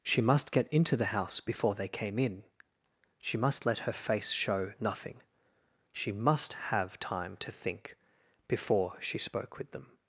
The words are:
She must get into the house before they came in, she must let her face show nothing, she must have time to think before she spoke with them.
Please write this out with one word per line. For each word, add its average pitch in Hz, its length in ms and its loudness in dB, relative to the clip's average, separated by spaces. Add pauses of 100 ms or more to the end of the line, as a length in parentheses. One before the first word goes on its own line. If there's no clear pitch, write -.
She - 180 2
must 131 300 4
get 123 180 4
into 156 280 4
the 117 160 0
house 98 260 0
before 107 360 0
they 98 120 -4
came 104 300 -4
in, 107 260 0 (760)
she - 180 -6
must 127 300 2
let 113 180 0
her 117 80 0
face - 380 0
show 95 500 0
nothing, - 420 -4 (720)
she - 180 -6
must 120 440 2
have - 460 -2
time 92 380 -4
to - 140 -8
think - 460 -8 (500)
before 101 520 2
she - 180 -6
spoke - 400 -4
with - 140 -12
them. - 180 -14 (180)